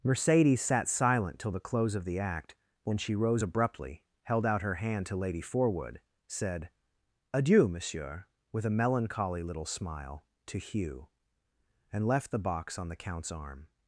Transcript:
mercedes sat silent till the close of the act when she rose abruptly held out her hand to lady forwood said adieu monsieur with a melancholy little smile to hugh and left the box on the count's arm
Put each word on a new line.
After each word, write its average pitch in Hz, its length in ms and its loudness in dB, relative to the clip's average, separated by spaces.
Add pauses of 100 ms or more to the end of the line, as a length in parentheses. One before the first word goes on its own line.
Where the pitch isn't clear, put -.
mercedes 143 580 6
sat 123 260 2
silent 123 520 2
till 110 120 -2
the 90 80 -2
close 113 360 0
of 90 100 -4
the 90 140 -2
act 90 360 -4 (280)
when 110 140 -2
she 107 180 -2
rose 113 280 2
abruptly 92 640 -2 (180)
held 113 220 0
out 107 160 2
her 101 140 -2
hand 104 320 -4
to 98 100 -4
lady 92 240 -2
forwood 92 600 -2 (260)
said 87 420 -4 (640)
adieu 143 340 6
monsieur 85 580 -8 (280)
with 110 120 -2
a 113 40 0
melancholy 107 760 0
little 82 220 -6
smile 73 600 -8 (200)
to - 140 -8
hugh 76 500 -6 (840)
and 107 160 0
left 131 240 0
the 113 80 -2
box 87 380 -4
on 90 120 -6
the 85 60 -8
count's 85 360 -8
arm 73 380 -12 (180)